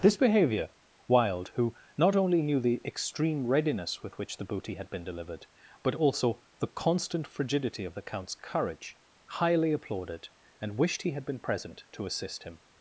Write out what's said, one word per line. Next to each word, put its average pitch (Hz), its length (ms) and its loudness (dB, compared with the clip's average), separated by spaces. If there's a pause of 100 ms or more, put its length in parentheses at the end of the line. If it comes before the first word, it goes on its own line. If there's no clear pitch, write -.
This 208 160 6
behaviour 165 540 4 (400)
Wild, 104 460 4
who 117 200 0 (220)
not 185 180 4
only 185 260 4
knew 147 200 2
the 120 240 2
extreme 151 640 -2
readiness 131 540 0
with - 160 -10
which - 200 -8
the 107 80 -6
booty 98 300 -6
had 95 140 -8
been 90 140 -8
delivered, 85 440 -10 (360)
but 127 100 2
also 131 520 2 (140)
the 110 80 -2
constant 170 600 -2
frigidity 131 560 -2
of 87 120 -8
the 101 60 -8
count's 95 320 -8
courage, - 680 -6 (240)
highly 165 480 2
applauded, 90 560 -6 (320)
and 104 160 -4
wished 165 240 2
he 175 100 -2
had 139 140 -6
been 131 160 -6
present - 420 -4 (100)
to 107 120 -6
assist - 380 -8
him. 85 160 -14 (220)